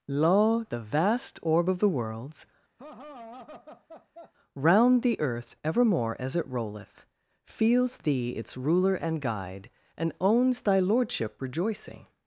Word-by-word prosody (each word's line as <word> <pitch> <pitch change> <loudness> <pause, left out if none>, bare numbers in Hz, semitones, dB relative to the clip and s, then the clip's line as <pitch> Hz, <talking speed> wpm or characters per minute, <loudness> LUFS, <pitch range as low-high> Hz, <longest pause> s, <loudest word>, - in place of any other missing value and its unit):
Lo, 200 +11 +3
the 120 - -5
vast 180 - -1
orb 165 +2 +2
of 185 -1 0
the 210 - +4
Worlds, 120 - -5 2.1
round 220 - +5
the 245 -2 0
Earth 120 -5 -4
evermore 160 - +1
as 130 +1 -5
it 170 -5 -2
rolleth, 110 -5 -8 0.4
Feels 245 +3 +1
Thee 130 -5 -1
its 115 -1 -7
Ruler 175 +9 +2
and 165 -3 -3
Guide, 100 -6 -6 0.3
and 165 +1 -2
owns 245 +6 +2
Thy 195 -2 +3
lordship 190 - -1
rejoicing. 170 - -5
165 Hz, 120 wpm, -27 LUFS, -, 2.1 s, round